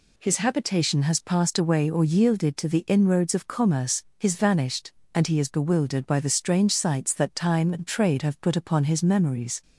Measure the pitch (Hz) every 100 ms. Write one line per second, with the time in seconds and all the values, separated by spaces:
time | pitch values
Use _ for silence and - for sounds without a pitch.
0 | _ _ 202 180 226 277 - 185 151 147
1 | 143 160 - 175 175 - 165 156 151 165
2 | 156 175 233 214 151 - 160 165 - 202
3 | 196 180 175 185 - - 226 139 127 -
4 | - _ 202 175 208 180 131 - - _
5 | - 165 160 156 139 156 147 175 139 135
6 | 131 143 143 - - 180 202 - 185 135
7 | - - 143 - 170 165 165 175 170 -
8 | 202 135 151 143 175 165 - 156 143 160
9 | 175 202 160 123 117 - _